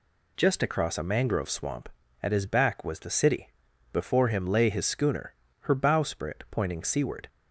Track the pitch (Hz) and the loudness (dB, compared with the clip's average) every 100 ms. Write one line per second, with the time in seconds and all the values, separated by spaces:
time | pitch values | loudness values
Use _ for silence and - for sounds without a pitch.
0 | _ _ _ - 190 - 131 - 85 - | _ _ _ 2 2 4 -2 0 -2 -2
1 | 85 110 127 90 69 - 71 60 - - | -2 0 2 0 -2 -6 -6 -8 -12 -18
2 | _ _ 98 104 98 117 131 - 85 78 | _ _ -2 0 2 2 2 0 -6 -6
3 | 98 - 147 - - _ _ _ _ 87 | -6 2 2 2 -6 _ _ _ _ -4
4 | - 127 123 104 90 107 117 98 - - | 2 2 2 0 2 4 4 2 -4 0
5 | 147 95 - _ _ _ - 139 139 160 | -2 -2 -8 _ _ _ -2 2 4 2
6 | 147 - 76 - - - 95 82 - 143 | 0 -6 -8 -8 -8 -4 -2 -2 -2 -2
7 | 135 - - _ _ | -2 -4 -12 _ _